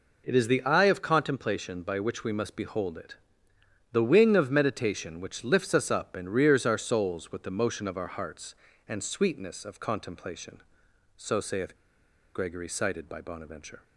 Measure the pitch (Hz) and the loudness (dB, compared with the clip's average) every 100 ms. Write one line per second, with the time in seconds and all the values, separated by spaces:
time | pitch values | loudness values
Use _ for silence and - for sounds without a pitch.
0 | _ _ - 127 113 127 131 160 196 180 | _ _ 2 2 4 2 4 6 6 4
1 | - 160 147 135 117 101 - 90 87 98 | 2 2 2 -4 -2 -4 -4 -8 -4 -2
2 | 107 - 117 107 104 - 104 110 92 82 | -2 -2 -4 -2 -4 -6 -6 -4 -4 -6
3 | - - _ _ _ _ _ _ _ 117 | -16 -20 _ _ _ _ _ _ _ 2
4 | 117 185 226 202 131 147 139 - 113 92 | 6 8 8 6 4 2 2 0 -2 -2
5 | 85 82 92 - 117 185 - 160 - 104 | -8 -10 -10 -10 0 0 4 0 2 -2
6 | - - 90 113 151 135 123 110 - 117 | -2 -10 -2 4 6 6 4 0 0 0
7 | 95 85 - 98 - 95 117 - 101 90 | 0 -4 -10 -12 -6 -2 -2 -2 -6 -6
8 | 87 - 87 - - - _ _ - 110 | -8 -8 -8 -10 -18 -20 _ _ -10 -8
9 | - - 196 - 92 - 107 - - 104 | -6 0 0 0 -10 -12 -14 -8 -4 -4
10 | 95 85 95 82 - - _ _ _ _ | -6 -12 -10 -12 -14 -18 _ _ _ _
11 | _ _ - 107 - 98 87 - _ _ | _ _ -2 -2 0 -4 -4 -10 _ _
12 | _ _ _ - 92 87 85 - 104 82 | _ _ _ -6 -6 -6 -8 -2 -2 -4
13 | 78 80 80 82 76 78 - - _ | -10 -12 -10 -12 -12 -14 -16 -20 _